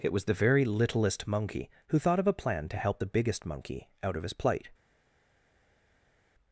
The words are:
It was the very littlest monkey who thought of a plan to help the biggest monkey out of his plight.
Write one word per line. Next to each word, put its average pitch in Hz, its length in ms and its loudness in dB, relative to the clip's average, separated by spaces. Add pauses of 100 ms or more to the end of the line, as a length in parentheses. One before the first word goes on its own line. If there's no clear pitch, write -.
It - 120 0
was 98 120 -2
the 107 80 0
very 131 320 4
littlest 110 600 0
monkey 104 420 -4 (200)
who 156 100 2
thought 175 180 2
of 190 80 0
a 196 80 4
plan 87 360 -2
to - 80 -6
help 101 240 -2
the 98 80 -2
biggest 113 380 0
monkey 71 440 -8 (120)
out 95 140 -4
of 82 80 -4
his 90 100 -6
plight. - 360 -2 (1800)